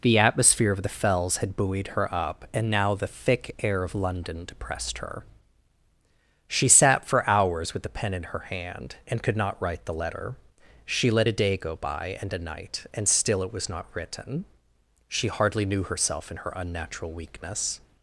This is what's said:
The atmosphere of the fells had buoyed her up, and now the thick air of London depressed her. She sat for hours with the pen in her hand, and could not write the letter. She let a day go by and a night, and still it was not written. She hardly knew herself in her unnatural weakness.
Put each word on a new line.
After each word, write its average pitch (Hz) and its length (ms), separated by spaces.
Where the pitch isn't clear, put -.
The 113 160
atmosphere 113 540
of 98 100
the 101 80
fells 92 480
had 98 180
buoyed 95 340
her 98 240
up, 82 400
and 110 180
now 101 240
the 98 120
thick - 520
air 98 240
of 90 100
London 90 520
depressed - 520
her. - 280
She - 200
sat - 380
for - 240
hours 90 460
with - 80
the - 60
pen 98 260
in 87 80
her - 160
hand, 90 560
and 117 140
could 104 160
not 104 240
write 87 240
the 85 80
letter. 82 440
She - 260
let 110 180
a 113 60
day 98 240
go 80 180
by 78 460
and 98 120
a 92 60
night, 82 540
and 107 160
still 95 340
it 95 100
was 98 160
not 90 240
written. 123 520
She - 180
hardly 104 380
knew 98 180
herself - 480
in 87 80
her - 160
unnatural 85 560
weakness. 82 680